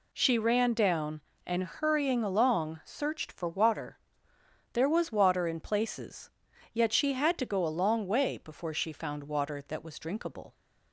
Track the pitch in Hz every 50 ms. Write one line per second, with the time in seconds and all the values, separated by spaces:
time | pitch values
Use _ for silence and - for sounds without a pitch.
0 | _ _ _ - - - 247 226 214 226 240 247 247 240 226 233 214 185 175 160
1 | 151 151 156 151 _ _ _ _ _ - 175 180 185 170 - - 311 311 311 302
2 | 285 277 254 240 226 196 185 202 240 262 226 175 156 156 160 156 - - - -
3 | - 294 311 - - - - - - 170 165 185 214 - - 156 127 123 - _
4 | _ _ _ _ _ _ _ _ _ _ _ _ _ _ _ 240 254 285 311 339
5 | 339 - 226 208 202 185 180 180 175 165 165 165 - - 214 208 226 220 - -
6 | 120 - - - - - _ _ _ _ _ - - - _ 220 233 220 - -
7 | - 277 269 254 277 320 339 - 254 - 202 190 180 156 156 165 180 208 226 226
8 | 208 180 202 262 277 175 123 - _ - 147 - - 160 151 - - 165 147 -
9 | - 151 147 147 143 147 151 147 143 147 147 143 143 - 156 - - 165 151 -
10 | - 160 190 220 - 170 - - - - _ _ _ _ _ _ _ _